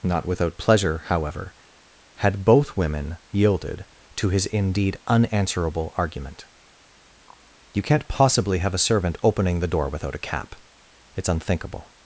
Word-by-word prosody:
Not 90 -3 -1
without 90 -2 -2
pleasure, 95 -8 +3
however, 80 -4 -3 0.6
had 100 -1 0
both 140 +4 +5
women 75 -2 -3
yielded 100 -3 0 0.3
to 100 - 0
his 95 0 +1
indeed 100 -2 -1
unanswerable 95 -9 +1
argument: - - -5 1.3
"You 100 - -1
can't 150 +7 +1
possibly 110 -9 +3
have 100 +2 -2
a 95 - -1
servant 95 -5 +2
opening 100 -5 +2
the 90 - -1
door 75 -4 -1
without 75 +1 -7
a - - -9
cap. - - -7 0.6
It's - - -3
unthinkable." 80 -3 -4
95 Hz, 135 wpm, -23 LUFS, 85-105 Hz, 1.3 s, both